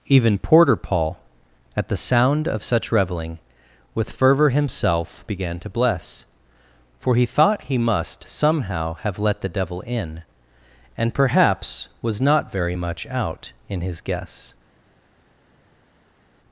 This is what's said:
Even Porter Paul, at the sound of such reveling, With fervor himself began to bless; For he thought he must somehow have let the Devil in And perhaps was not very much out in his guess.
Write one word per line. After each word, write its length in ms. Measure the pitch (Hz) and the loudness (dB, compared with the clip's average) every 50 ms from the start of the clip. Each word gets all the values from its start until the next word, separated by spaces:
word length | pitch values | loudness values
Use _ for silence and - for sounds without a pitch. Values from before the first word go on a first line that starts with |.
| _ | _
Even 300 | - 139 131 117 113 104 | 4 4 6 6 4 2
Porter 380 | 95 - - 156 165 170 147 113 | 2 2 4 6 6 6 6 2
Paul, 480 | - - - 98 85 80 78 85 - _ _ _ _ _ _ _ _ _ _ _ | 0 0 -2 0 0 0 0 -4 -8 _ _ _ _ _ _ _ _ _ _ _
at 100 | 107 101 | -6 -2
the 100 | - 101 | -2 -2
sound 500 | - - - 127 120 123 135 143 151 151 | -2 0 2 2 4 4 2 2 0 0
of 160 | - - 107 - | -2 -2 -4 -2
such 280 | - 120 113 - - | 0 0 0 0 2
reveling, 460 | 117 107 95 90 92 82 80 80 82 - _ _ _ _ _ _ _ _ _ _ _ | 0 0 2 0 -2 -6 -4 -6 -8 -10 _ _ _ _ _ _ _ _ _ _ _
With 180 | 113 104 - | -4 -4 -4
fervor 380 | - - 131 131 139 135 151 143 | -2 2 4 4 4 4 2 2
himself 760 | 123 147 147 131 - - - 95 85 85 85 - - - - | 2 2 0 0 -2 0 2 2 2 2 -2 -4 -10 -20 -10
began 320 | - 104 90 95 85 85 85 | -8 -4 -2 -2 -2 -4 -6
to 100 | - 101 | -8 -6
bless; 560 | - 117 123 120 98 82 - - - - - _ _ _ _ _ _ _ _ _ _ _ _ _ _ | -2 0 2 2 0 -2 -6 -10 -12 -12 -16 _ _ _ _ _ _ _ _ _ _ _ _ _ _
For 180 | _ - 127 120 | _ -2 0 2
he 120 | 120 123 | 2 2
thought 380 | - - - 156 196 214 - - | 2 2 2 2 2 2 -2 -4
he 120 | - 139 | -4 -2
must 500 | 120 117 117 104 85 82 - - - - | 0 0 2 0 0 -2 -4 -8 -12 -12
somehow 720 | - - - - 151 165 156 117 92 95 82 80 80 82 | -10 -4 0 2 2 2 0 -2 -2 -2 -2 -2 -4 -6
have 240 | - - 107 92 - | -4 -4 -6 -4 0
let 220 | 104 107 104 - | 0 -2 0 -2
the 80 | - 95 | -4 -4
Devil 320 | 85 98 92 85 90 92 | -2 -4 -4 -4 -6 -10
in 420 | - 113 123 120 92 80 80 82 - _ _ _ _ _ _ _ _ _ - _ - _ _ | -6 -4 -4 -4 -4 -4 -8 -10 -14 _ _ _ _ _ _ _ _ _ -20 _ -20 _ _
And 180 | - 117 117 - | -2 -2 -2 2
perhaps 760 | - 139 123 123 185 170 110 95 - - - - - - - _ _ | 2 0 2 4 4 4 4 2 0 -4 -8 -8 -8 -10 -14 _ _
was 200 | - 117 107 104 | -4 -4 -2 0
not 300 | 131 143 151 151 151 - | 2 2 2 2 0 -2
very 260 | - 95 87 87 90 | -2 -2 -2 0 -2
much 320 | 87 87 87 85 - - | -2 -4 -4 -4 -6 -8
out 460 | - 127 127 107 85 - - - - - _ _ | -6 -4 -4 -4 -4 -6 -8 -14 -20 -20 _ _
in 140 | - 101 90 | -8 -6 -4
his 180 | 87 92 87 - | -4 -4 -6 -6
guess. 540 | _ - 90 87 92 - - - - - - _ _ _ _ _ _ _ _ _ _ _ _ _ _ _ _ _ _ _ _ _ _ _ _ _ _ _ _ _ _ _ _ _ _ _ _ _ _ _ | _ -6 -6 -6 -6 -10 -10 -12 -12 -14 -16 _ _ _ _ _ _ _ _ _ _ _ _ _ _ _ _ _ _ _ _ _ _ _ _ _ _ _ _ _ _ _ _ _ _ _ _ _ _ _